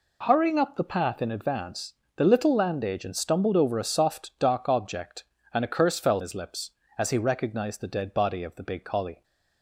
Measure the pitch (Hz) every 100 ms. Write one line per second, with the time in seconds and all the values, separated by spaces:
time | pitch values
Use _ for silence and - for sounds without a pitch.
0 | _ _ - 285 330 302 285 - 170 185
1 | 143 - 117 110 - 127 90 - - _
2 | _ - 147 240 311 247 185 156 110 95
3 | 98 90 - 165 208 175 135 113 101 -
4 | 156 - - _ 131 127 - 127 101 90
5 | 85 - _ _ _ 117 120 - 131 -
6 | 131 101 90 101 85 - - _ _ -
7 | 107 120 120 127 120 110 104 - 98 104
8 | 98 - 101 92 85 - 98 92 - 104
9 | 90 82 _ _ _ _